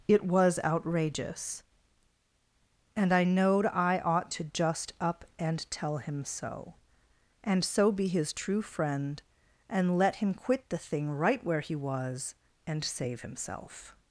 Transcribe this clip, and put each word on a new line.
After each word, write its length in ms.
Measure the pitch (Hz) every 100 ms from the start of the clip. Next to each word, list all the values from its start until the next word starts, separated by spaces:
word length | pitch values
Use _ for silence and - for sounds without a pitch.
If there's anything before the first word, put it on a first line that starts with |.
| -
It 180 | 208
was 340 | 185 185 180 175
outrageous, 1000 | 156 160 165 170 156 135 - - - - _ _ _ _ _ _ _ _ _ _ _ _ _
and 180 | 214 190
I 100 | 180
knowed 440 | 180 185 190 196 196
I 320 | 180 180 185
ought 320 | - 170 -
to 140 | - 156
just 480 | - 160 165 - -
up 260 | 170 - - -
and 320 | 160 160 -
tell 280 | - 151 151
him 260 | 135 143
so; 520 | 139 - 117 - - - _ _ _ _ _ _
and 200 | 202 185 -
so 260 | - 208
be 160 | 202 190
his 260 | 175 151
true 280 | - - 208
friend, 600 | 208 - 151 139 143 147 _ _ _ _ -
and 280 | 185 180 175
let 180 | 190 -
him 180 | 202
quit 360 | 185 - 262 _
the 100 | 170
thing 320 | - 151 147
right 320 | 147 156 147
where 160 | 170 156
he 160 | - 151
was 580 | 139 135 127 131 - - _ _ -
and 180 | 156
save 380 | - - 131 120
himself. 760 | 107 127 - 101 - - - - _